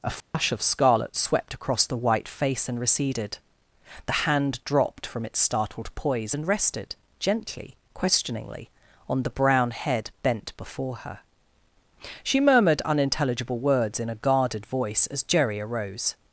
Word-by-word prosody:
A - - -3
flush - - -2
of - - -3
scarlet - - +3
swept - - 0
across - - +1
the 125 - -5
white 115 -2 +1
face 135 -5 -2
and 120 -2 -4
receded. 125 -3 +1 0.7
The - - +1
hand 140 -3 +1
dropped 140 -2 0
from 115 -2 -7
its 110 - -3
startled 110 +1 0
poise 125 -6 -2
and 150 +3 -5
rested, 200 +1 0 0.2
gently, 215 +3 -3 0.2
questioningly, - - -1 0.4
on 130 - 0
the - - -3
brown 135 -3 +3
head 120 0 -3
bent 120 -6 -1
before 130 -2 -8
her. - - -12 1.0
She 270 - +2
murmured 245 - +6
unintelligible 130 -5 0
words 125 -6 +1
in 115 -1 -4
a 115 - -5
guarded 125 -3 +1
voice 110 -3 +1
as 140 -1 -3
Jerry 135 -12 +2
arose. 105 -1 -3
130 Hz, 145 wpm, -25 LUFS, 115-140 Hz, 1.0 s, murmured